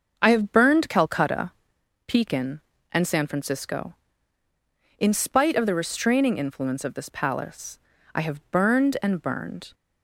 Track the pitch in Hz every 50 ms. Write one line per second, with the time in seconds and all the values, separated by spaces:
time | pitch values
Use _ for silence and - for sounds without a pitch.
0 | _ _ _ _ - 220 233 226 208 - - 226 240 269 302 330 311 - - 202
1 | 160 - - - 160 139 135 - - 180 _ _ _ _ _ _ _ _ _ _
2 | _ - - 240 226 - - 131 127 131 147 156 _ _ _ _ _ _ - 170
3 | 175 - - 160 147 147 - 143 - - 135 - - - - - - - 170 _
4 | _ _ _ _ _ _ _ _ _ _ _ _ _ _ _ _ _ _ _ _
5 | 214 208 208 - - - - 262 285 330 - - 233 208 180 170 170 - - -
6 | - 233 247 269 277 262 196 120 143 139 - - 135 131 127 139 - 131 - -
7 | - - - - - 139 127 135 - - - - - - - _ _ _ _ _
8 | _ _ _ 156 160 160 143 147 _ _ - 180 190 214 240 262 277 277 269 -
9 | - 202 190 165 - 139 123 - - - - 175 - - _ _ _ _ _ _